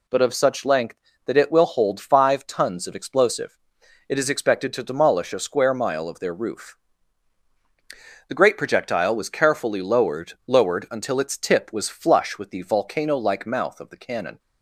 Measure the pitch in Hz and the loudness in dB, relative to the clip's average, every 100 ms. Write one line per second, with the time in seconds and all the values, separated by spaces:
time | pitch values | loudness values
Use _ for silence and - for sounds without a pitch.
0 | _ 127 127 - 139 - 135 135 113 - | _ 0 0 2 0 0 0 0 0 -10
1 | _ _ - 135 139 160 170 - 101 101 | _ _ 2 2 4 4 4 2 0 0
2 | - 139 135 135 - - 135 90 - 98 | 2 4 4 2 -4 -2 -2 -2 -10 -12
3 | - 135 120 - - _ _ _ _ _ | -4 0 0 0 -10 _ _ _ _ _
4 | _ 139 131 135 - 120 131 131 120 131 | _ -4 -2 -2 0 0 -2 -8 -8 2
5 | 151 92 85 95 - 143 131 131 110 80 | 2 2 -4 -8 -4 0 0 0 -4 -4
6 | 82 82 90 85 110 65 - _ _ _ | -8 -8 -8 -6 -8 -8 -18 _ _ _
7 | _ _ _ _ _ _ _ _ _ - | _ _ _ _ _ _ _ _ _ -20
8 | - - _ 143 202 - 139 104 - 90 | -20 -20 _ 4 4 4 0 0 0 0
9 | 92 113 92 - 156 151 117 104 92 120 | 0 -2 -6 2 2 2 -4 -4 2 2
10 | 95 76 85 - - 127 95 90 - 113 | 2 -2 -10 -18 2 4 4 -2 -6 -10
11 | 101 131 139 - - 170 - 107 - - | -4 -4 -4 -8 0 0 0 -8 -8 -4
12 | 165 127 - - 98 92 87 107 95 - | 2 2 2 -12 -10 -12 -2 -2 -2 -6
13 | 151 139 107 98 110 123 87 - - - | -2 -2 -2 -2 -4 -6 -6 -8 -20 -18
14 | - 120 78 55 _ _ | -10 -10 -10 -16 _ _